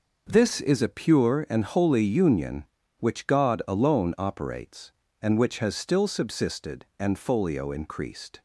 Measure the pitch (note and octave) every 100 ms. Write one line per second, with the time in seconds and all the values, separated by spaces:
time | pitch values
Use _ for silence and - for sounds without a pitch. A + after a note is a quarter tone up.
0 | _ _ - G#3 A#3+ - - C3 A2+ -
1 | - D3+ A#2 C#3+ D3+ A2+ G2+ - F3 B2
2 | G#2 B2+ F3+ G2 B1+ C#2 D2+ _ _ _
3 | A#2 - - C#3 C3+ A2 - G2 C#3 C#3
4 | F2 - G2 - C#2 B1 - - - _
5 | _ _ G#2+ G#2+ A#2+ - G#2+ - - F3+
6 | G3+ - A#2 - F#2 - - C2 - _
7 | G2 G2 - A#2+ F2+ C#2 C#2 C#2+ D#2 -
8 | C2 - - -